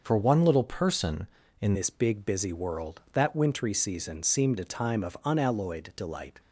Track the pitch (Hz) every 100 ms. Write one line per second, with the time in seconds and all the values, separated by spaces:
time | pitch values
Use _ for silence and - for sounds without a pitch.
0 | - 110 113 151 170 135 127 - 185 -
1 | 85 78 95 _ _ _ 104 95 - _
2 | 117 104 101 95 98 85 90 80 80 -
3 | _ 135 147 156 151 139 113 101 - 87
4 | 87 80 - - 135 120 - - 117 113
5 | 90 - 143 156 131 110 92 82 - -
6 | 90 76 69 - _